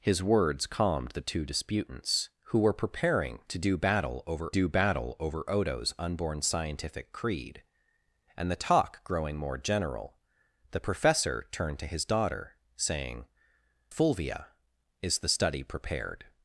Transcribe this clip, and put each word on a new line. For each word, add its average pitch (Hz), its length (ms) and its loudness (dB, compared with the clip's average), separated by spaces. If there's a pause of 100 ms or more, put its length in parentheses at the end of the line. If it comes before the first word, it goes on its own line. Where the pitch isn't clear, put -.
His 92 220 2
words 92 420 4
calmed 78 460 0
the 80 100 -6
two 78 240 -2
disputants - 840 -2 (140)
who - 120 2
were 107 160 6
preparing 104 760 0
to 90 100 -6
do 95 180 4
battle 78 480 0
over 80 260 -4
do 92 180 4
battle 80 500 2
over 80 320 -4
Odo's 78 480 0
unborn 82 420 -2
scientific 78 720 -4
creed, 85 520 -4 (720)
and 90 140 -2
the 87 60 0
talk - 460 2
growing 78 340 -2
more 69 220 -4
general, 69 580 -2 (540)
the - 100 -4
Professor 90 720 0
turned 76 300 -4
to 76 80 -8
his 80 160 -4
daughter, - 520 -2 (200)
saying, 64 500 -4 (640)
"Fulvia, 120 580 0 (560)
is 92 160 0
the 101 100 -2
study 71 360 0
prepared?" - 640 -6 (180)